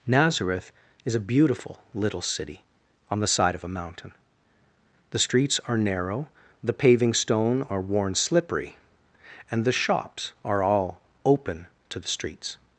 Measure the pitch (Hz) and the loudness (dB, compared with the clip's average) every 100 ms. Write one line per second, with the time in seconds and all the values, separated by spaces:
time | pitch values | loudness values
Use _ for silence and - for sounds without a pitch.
0 | - 127 160 165 92 92 - _ _ _ | 2 4 4 0 -2 -4 -8 _ _ _
1 | - 113 101 127 151 127 - - _ 107 | -4 -4 0 4 4 2 -6 -18 _ -4
2 | 104 90 - - 76 76 _ _ _ _ | -2 -2 -6 -8 -8 -14 _ _ _ _
3 | _ 104 104 - 90 87 87 92 87 87 | _ -2 0 2 2 2 -8 -8 -10 -14
4 | 101 - _ _ _ _ _ _ _ _ | -20 -20 _ _ _ _ _ _ _ _
5 | _ 113 - 123 139 - - 113 104 92 | _ -4 2 2 2 -2 -2 0 2 0
6 | 90 110 156 _ _ _ 113 - 135 120 | -2 -6 -8 _ _ _ -6 4 6 6
7 | 120 113 - 110 113 127 139 98 95 101 | 4 0 0 2 2 0 -2 -4 0 0
8 | 98 95 - 170 165 80 - - _ _ | 0 -2 2 0 0 -6 -6 -14 _ _
9 | _ _ - - - 113 117 - - 196 | _ _ -20 -20 -6 0 0 0 0 0
10 | - - - _ - 101 95 104 90 85 | -2 -12 -14 _ -2 0 4 2 0 -8
11 | _ _ 135 139 117 82 87 _ _ - | _ _ 2 2 0 -10 -14 _ _ -12
12 | - - 80 - - - _ | -8 -6 -8 -10 -14 -14 _